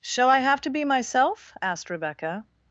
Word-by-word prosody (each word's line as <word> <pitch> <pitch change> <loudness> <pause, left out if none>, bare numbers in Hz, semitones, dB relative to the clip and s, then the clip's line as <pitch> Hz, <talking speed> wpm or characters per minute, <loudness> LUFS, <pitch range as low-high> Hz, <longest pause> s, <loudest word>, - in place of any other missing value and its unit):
"Shall 260 - +3
I 265 +1 +7
have 275 +1 +3
to 310 - -5
be 295 +1 -2
myself?" 270 - 0
asked 180 -2 -4
Rebecca. 165 +3 -7
255 Hz, 180 wpm, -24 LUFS, 180-280 Hz, -, I